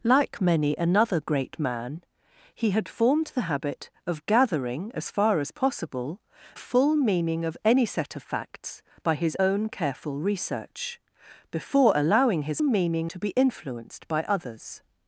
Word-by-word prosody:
Like 255 Hz, +2 st, +3 dB
many 155 Hz, -5 st, +3 dB
another 180 Hz, +1 st, +3 dB
great 145 Hz, 0 st, -3 dB
man 130 Hz, +3 st, -4 dB, 0.5 s
he 225 Hz, -3 st, 0 dB
had 215 Hz, +3 st, 0 dB
formed 285 Hz, +7 st, +2 dB
the 250 Hz, -9 st, -3 dB
habit 145 Hz, -2 st, -4 dB, 0.2 s
of 165 Hz, -3 st, -4 dB
gathering, 190 Hz, -, +2 dB
as -, -, -5 dB
far 210 Hz, -3 st, +2 dB
as 145 Hz, -, -4 dB
possible, 170 Hz, -, -3 dB, 0.3 s
full 275 Hz, +5 st, +2 dB
meaning 170 Hz, -, +1 dB
of 160 Hz, 0 st, -4 dB
any 240 Hz, +2 st, +5 dB
set -, -, -4 dB
of -, -, -9 dB
facts -, -, -7 dB, 0.2 s
by 160 Hz, -1 st, +2 dB
his 165 Hz, 0 st, -1 dB
own 195 Hz, +3 st, +2 dB
careful 145 Hz, -4 st, -4 dB
research, 205 Hz, -, -4 dB, 0.5 s
before 275 Hz, -3 st, +4 dB
allowing 165 Hz, -, +4 dB
his 150 Hz, +1 st, -4 dB
meaning 170 Hz, -, +1 dB
to 175 Hz, +2 st, -8 dB
be 210 Hz, -, -2 dB
influenced 160 Hz, -, -2 dB
by 155 Hz, 0 st, 0 dB
others. 130 Hz, -, -4 dB
175 Hz, 145 wpm, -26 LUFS, 150-230 Hz, 0.5 s, any